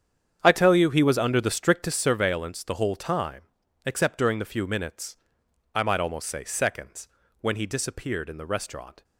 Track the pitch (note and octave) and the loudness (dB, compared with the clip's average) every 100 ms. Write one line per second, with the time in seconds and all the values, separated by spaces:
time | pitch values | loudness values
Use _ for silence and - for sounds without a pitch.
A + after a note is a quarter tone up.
0 | _ _ _ _ E3+ E3+ F3+ F3 E3 C#3+ | _ _ _ _ 4 6 6 6 4 4
1 | C#3+ B2 A#2+ B2+ A#2 - - F3 - - | 4 4 2 2 2 0 2 2 0 -2
2 | C#3+ A2 G2 F2 E2+ - - F#2 G#2+ F#2+ | 0 2 0 0 -4 -10 -8 -2 -2 -2
3 | - F3 E2 C2+ _ _ _ _ C3+ - | -4 -4 -4 -10 _ _ _ _ -8 0
4 | D#3 - A#2+ A2 G#2 A#2 F#2+ G#2 E2+ - | -2 2 0 0 -4 -4 -4 -4 -6 -10
5 | - - _ _ _ _ _ G#2+ G#2+ F#2+ | -16 -16 _ _ _ _ _ -2 0 0
6 | E2+ D#2+ - D#2 C2 - B2 - C2+ - | 0 -4 -8 -10 -8 -2 -2 -2 -16 -18
7 | - _ _ _ A2 G#2+ G#2 C3 - - | -20 _ _ _ -4 -4 -4 -4 -6 -8
8 | C#3 F#2+ D#2 D#2 D#2 G2+ - C#2+ B1+ - | -6 -6 -6 -12 -6 -6 -6 -14 -16 -20
9 | _ | _